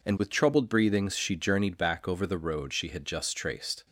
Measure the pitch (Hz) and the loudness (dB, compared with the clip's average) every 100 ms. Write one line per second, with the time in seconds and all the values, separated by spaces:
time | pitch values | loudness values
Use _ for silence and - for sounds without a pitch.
0 | - 101 101 - 151 147 113 113 110 101 | 0 0 0 4 4 4 4 4 4 2
1 | 98 - - 87 101 98 101 90 85 82 | 0 -2 -2 -2 2 2 2 0 0 0
2 | - 90 95 90 80 78 69 - 82 90 | -4 -2 -2 -2 -2 -4 -4 -4 -4 -8
3 | 71 82 - - 80 57 - - - | -6 -4 -4 -4 -4 -6 -6 -8 -8